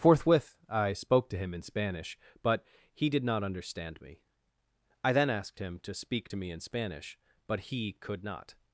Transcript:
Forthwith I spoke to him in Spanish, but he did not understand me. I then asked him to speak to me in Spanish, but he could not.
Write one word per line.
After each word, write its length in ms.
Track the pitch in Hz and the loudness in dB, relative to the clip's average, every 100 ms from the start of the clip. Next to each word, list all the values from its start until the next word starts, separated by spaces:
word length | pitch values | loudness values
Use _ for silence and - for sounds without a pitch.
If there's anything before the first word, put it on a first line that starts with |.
Forthwith 560 | 165 160 165 160 - _ - | 8 8 8 4 4 _ -4
I 260 | 110 104 | 0 0
spoke 360 | 98 - 127 123 | -2 4 4 4
to 80 | 92 | -6
him 160 | 92 | -4
in 80 | 87 | -6
Spanish, 560 | - - 104 85 80 - - _ | -6 -4 -4 -4 -10 -14 -20 _
but 240 | 117 110 _ _ _ | 0 0 _ _ _
he 160 | - 151 | -2 0
did 160 | 143 | 2
not 200 | 123 110 | 0 0
understand 580 | 98 92 - - 82 80 | -2 -4 -8 -10 -10 -10
me. 220 | 67 82 _ _ _ _ _ _ _ _ | -18 -20 _ _ _ _ _ _ _ _
I 100 | 127 | 2
then 160 | 131 143 | 2 2
asked 300 | 107 98 - | 0 -6 -8
him 180 | 95 87 | -8 -6
to 100 | - | -8
speak 340 | 98 - 117 - | -10 -4 -6 -4
to 100 | 101 | -8
me 120 | 90 | -6
in 120 | 85 | -8
Spanish, 560 | - 120 107 76 - - _ _ - | -8 -6 -6 -8 -12 -18 _ _ -6
but 120 | 107 | -6
he 320 | - 127 107 | -4 -4 -4
could 320 | - - 101 | -6 -10 -8
not. 300 | 101 87 - - _ | -8 -10 -14 -20 _